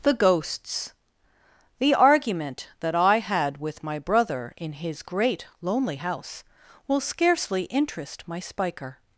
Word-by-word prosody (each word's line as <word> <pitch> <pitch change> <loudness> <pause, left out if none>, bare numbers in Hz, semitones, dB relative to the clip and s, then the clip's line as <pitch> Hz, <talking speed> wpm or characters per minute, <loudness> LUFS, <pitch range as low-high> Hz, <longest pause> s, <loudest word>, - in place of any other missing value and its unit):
The 285 -1 +5
Ghosts 185 -8 +1 0.8
The 275 +3 +4
argument 230 - +4
that 165 0 -2
I 195 +5 +6
had 175 -10 -1
with 155 +1 -8
my 150 -1 -5
brother 150 - +1
in 160 -3 -8
his 155 0 -8
great 215 +8 -1 0.2
lonely 185 - -1
house 175 +5 -7 0.4
will 280 0 +1
scarcely 330 - +1
interest 245 - -3
my 170 0 -8
spiker. 175 -8 -6
180 Hz, 130 wpm, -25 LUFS, 155-245 Hz, 0.8 s, I